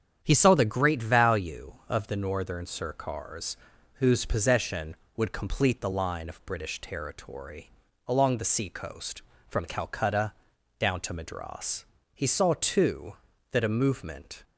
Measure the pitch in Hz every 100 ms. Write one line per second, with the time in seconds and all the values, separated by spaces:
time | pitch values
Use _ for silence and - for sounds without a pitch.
0 | _ _ - 147 196 170 113 123 147 147
1 | 110 120 117 110 85 64 65 - - 117
2 | 104 101 98 95 92 87 87 - 82 -
3 | - 78 - 82 - - - _ _ _
4 | 131 120 - 113 113 123 - 87 78 87
5 | _ - 110 - 107 - 135 117 98 95
6 | 95 85 80 - - 87 78 - - 85
7 | 76 - - 65 69 76 - - _ _
8 | - 127 135 120 110 - 98 - - -
9 | - - - - _ 98 87 - 85 -
10 | 107 104 107 - _ _ _ _ 104 92
11 | - 87 85 50 50 - - - - _
12 | _ _ 135 - 185 156 - - 156 71
13 | 82 - _ _ _ 123 110 110 135 127
14 | 82 71 - - -